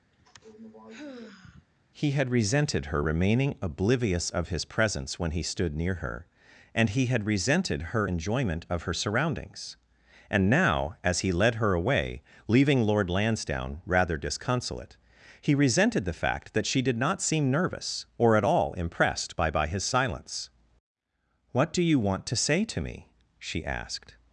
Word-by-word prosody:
He 150 - 0
had 135 -3 0
resented 125 - +1
her 75 0 -2
remaining 100 - +1
oblivious 95 -4 0
of 90 -3 -4
his - - -3
presence 95 -12 -1
when 85 -3 -2
he 85 - -3
stood 85 -2 -3
near 90 +4 -2
her, - - -8 0.5
and 115 0 +4
he 125 +4 0
had 120 -5 0
resented 105 - +1
her 100 +5 -1
enjoyment 90 - -2
of 85 -1 -3
her - - -3
surroundings; - - -2 0.5
and 95 -2 +3
now, 70 +1 +3
as 90 0 +2
he 95 -1 0
led 115 +7 +3
her 110 -3 +1
away, 65 -7 0 0.3
leaving 130 +2 +5
Lord 105 -3 +2
Lansdowne 85 - -2
rather 90 -3 +2
disconsolate, 120 - -4 0.4
he 150 - +3
resented 145 - +4
the 90 - -3
fact 80 - -3
that 110 -1 0
she 130 +3 +2
did 125 -3 0
not 135 - 0
seem 150 -4 +2
nervous, 140 - -2
or 115 -2 +6
at 105 - +3
all - - +2
impressed 85 -1 -1
by - - +1
by 75 -1 0
his 95 +4 -4
silence. 65 - -1 1.0
"What - - +1
do 180 - +1
you 160 -5 +4
want 100 -4 -2
to 125 - -2
say 155 - +3
to 95 - -5
me?" - - -11 0.3
she - - -6
asked. - - -7
100 Hz, 155 wpm, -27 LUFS, 85-125 Hz, 1.0 s, or